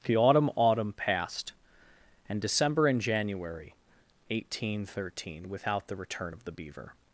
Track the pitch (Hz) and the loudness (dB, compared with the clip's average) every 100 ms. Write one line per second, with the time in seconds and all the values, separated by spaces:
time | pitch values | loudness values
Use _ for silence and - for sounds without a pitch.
0 | - 113 123 147 147 - 117 127 107 - | 4 6 8 6 4 4 4 4 0 -4
1 | - 92 85 - - - _ - - - | 0 0 -2 -8 -12 -16 _ -20 -20 -20
2 | - _ - 104 110 - 147 151 151 123 | -20 _ -6 -4 -2 0 2 4 4 4
3 | 107 110 104 98 85 82 76 _ _ _ | 2 0 0 -4 -6 -10 -14 _ _ _
4 | _ _ _ 113 - - 110 107 101 - | _ _ _ -6 -4 -6 -4 -4 -6 -6
5 | 95 - - 80 92 98 110 101 - 95 | -8 -8 -12 -12 -10 -6 -4 -4 -4 -10
6 | 90 - 87 95 - 80 76 71 - - | -8 -8 -8 -8 -12 -12 -14 -14 -16 -20
7 | _ | _